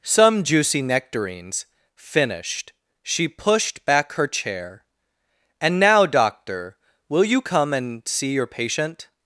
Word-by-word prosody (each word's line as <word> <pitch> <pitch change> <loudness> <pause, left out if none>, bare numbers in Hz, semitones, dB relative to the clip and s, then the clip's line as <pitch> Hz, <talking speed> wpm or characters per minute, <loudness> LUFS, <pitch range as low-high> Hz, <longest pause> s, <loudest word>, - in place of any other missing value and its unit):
Some 220 -2 +5
juicy 150 -1 +2
nectarines 105 -9 -4 0.3
finished, - - -3 0.3
she 165 - -1
pushed 210 +8 -1
back 145 +1 +2
her 150 -4 -1
chair. 95 -9 -7 0.8
"And 165 +4 +1
now, 200 0 +7
doctor, 95 - -1 0.3
will 155 +6 +3
you 245 +5 +2
come 150 - -1
and 125 -4 -5
see 135 -1 -1
your 135 -3 -1
patient?" 155 +8 -5
145 Hz, 125 wpm, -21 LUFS, 120-175 Hz, 0.8 s, now